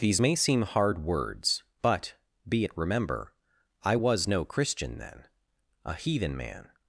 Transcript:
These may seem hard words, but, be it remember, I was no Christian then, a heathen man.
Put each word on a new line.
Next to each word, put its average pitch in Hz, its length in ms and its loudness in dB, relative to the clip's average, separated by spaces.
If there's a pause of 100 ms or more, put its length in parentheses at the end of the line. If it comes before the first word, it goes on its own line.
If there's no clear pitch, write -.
These 104 180 4
may 127 160 4
seem 131 280 2
hard 101 420 0
words, 64 600 -2 (180)
but, 110 320 0 (340)
be 113 160 2
it 101 160 0
remember, 82 560 -2 (500)
I 107 140 4
was 117 320 2
no 95 180 2
Christian - 540 -4
then, - 300 -16 (560)
a 78 100 -6
heathen 101 420 -2
man. 65 340 -10 (180)